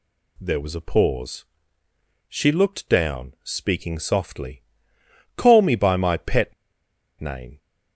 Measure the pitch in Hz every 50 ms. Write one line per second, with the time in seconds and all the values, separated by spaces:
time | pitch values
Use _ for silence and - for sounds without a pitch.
0 | _ _ _ _ _ _ _ - 92 87 80 73 71 76 80 82 - - - 107
1 | 98 78 65 64 64 60 - - _ _ _ _ _ _ _ _ _ _ _ _
2 | _ _ _ _ _ _ - - - 147 151 175 196 196 _ - - _ - 92
3 | 82 76 69 64 64 64 - _ _ - - - - 104 92 82 - 87 82 80
4 | - - 107 98 - - - - 69 65 65 - _ _ _ _ _ _ _ _
5 | _ _ _ _ _ _ _ - - 240 233 220 202 175 123 98 104 95 92 92
6 | 92 90 85 82 _ - - 127 - _ _ _ _ _ _ _ _ _ _ _
7 | _ _ _ _ 80 73 67 64 64 62 67 71 _ _ _ _ _ _ _